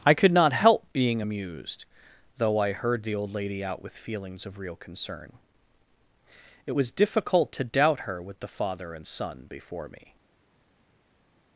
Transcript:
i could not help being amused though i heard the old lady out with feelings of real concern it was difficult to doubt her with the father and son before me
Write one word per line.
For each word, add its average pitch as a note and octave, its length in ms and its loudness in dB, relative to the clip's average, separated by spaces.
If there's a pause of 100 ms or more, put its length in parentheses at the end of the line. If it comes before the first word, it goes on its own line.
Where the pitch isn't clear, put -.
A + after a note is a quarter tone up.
i D#3 120 8
could F3+ 180 6
not E3 200 6
help G#3 380 4
being A#2+ 300 0
amused G2+ 640 -6 (520)
though G#2+ 220 2
i G#2 120 2
heard A#2 320 -2
the G#2+ 140 -2
old G#2 180 -4
lady G2+ 300 -4
out F#2 180 -6
with G2 120 -12
feelings G2 520 -10
of G2 100 -12
real F#2 200 -8
concern - 560 -12 (1300)
it C3 100 -2
was C3+ 160 2
difficult - 640 2
to - 120 -4
doubt C#3 360 2
her F#2 200 -8
with F#2+ 200 -12
the G#2+ 80 -10
father F#2 440 -6
and D#2+ 140 -12
son D2+ 420 -6
before D2 400 -10
me - 240 -20 (1400)